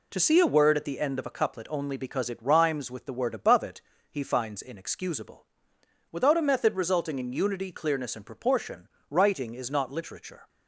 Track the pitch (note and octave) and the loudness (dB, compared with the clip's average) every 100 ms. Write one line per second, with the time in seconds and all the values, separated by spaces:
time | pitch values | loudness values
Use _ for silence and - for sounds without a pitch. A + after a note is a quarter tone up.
0 | _ F3+ - D#4+ E4 D3 D3 D3+ D3 C3+ | _ -2 4 6 6 6 6 4 -2 -4
1 | C#3+ C3 A#2+ - D3+ - - D3+ C#3+ C3+ | -2 -2 -6 -2 -4 -4 -6 -6 -4 -6
2 | C3 C#3 A#2+ A#2 A#2 D#3+ E3 D3+ B2 B2 | -4 -4 -4 -4 2 4 4 0 -8 -10
3 | - B2 A#2+ G#2 G#3+ A#3 G#2 - _ _ | -8 -4 -4 2 4 4 2 -12 _ _
4 | _ D3 - B2+ A2 G#2 - G#2+ - - | _ -8 0 0 0 -10 -12 -12 -8 -6
5 | F#3 C3 G#2+ - _ _ _ _ _ _ | -4 -6 -8 -16 _ _ _ _ _ _
6 | _ E3+ B3+ E4 D4 C4 A3+ F#3 E3+ F3+ | _ 0 2 4 2 2 2 0 0 0
7 | E3+ C3+ B2 C3 G3+ F#3+ F#3+ F3+ D#3 C#3 | 0 -4 -4 -2 -2 -2 -8 -4 -2 -2
8 | B2 A2+ - A2+ A#3+ C4 - F2+ F2+ _ | -4 -10 -12 -4 0 0 -2 -12 -14 _
9 | _ D3+ G3+ D#3 A#2 A#2+ B2+ C#3+ B2+ C#3+ | _ 2 2 2 -6 -6 -4 -2 -2 -6
10 | - F#2+ - - - _ | -8 -16 -16 -18 -20 _